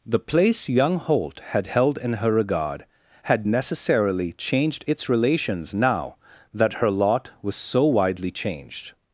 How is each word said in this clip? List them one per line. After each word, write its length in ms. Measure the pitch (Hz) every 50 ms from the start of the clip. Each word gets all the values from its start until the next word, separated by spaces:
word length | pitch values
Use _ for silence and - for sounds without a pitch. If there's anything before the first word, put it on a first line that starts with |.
| _
The 140 | 113 117 113
place 480 | - - - 165 185 226 226 - -
young 300 | - 127 123 135 160 185
Holt 440 | 170 - - 156 120 82 71 - - - -
had 180 | - 107 92
held 320 | - - 120 127 143 139 -
in 140 | - 123 117
her 180 | 101 113 113
regard 540 | 110 110 107 98 95 82 78 73 71 71 - _ _ _ _ _ _ _
had 260 | _ - 127 113 107
necessarily 880 | 104 110 127 131 - - - - - 147 113 104 98 95 92 90 85 85
changed 500 | - - - 131 131 147 156 143 - -
its 220 | - 151 - - -
relations 640 | 123 117 113 127 156 165 - - 101 87 80 -
now 440 | - 101 120 131 113 87 69 62 - _ _ - - - _ _
that 220 | - 107 113 107 -
her 160 | - 120 107
lot 400 | 98 98 101 101 113 135 _ - - _
was 140 | - 101 -
so 300 | - - - - 127 143
widely 460 | 156 131 104 92 92 92 87 90 92
changed. 600 | - - - 107 82 71 65 58 - - - - _ _ _ _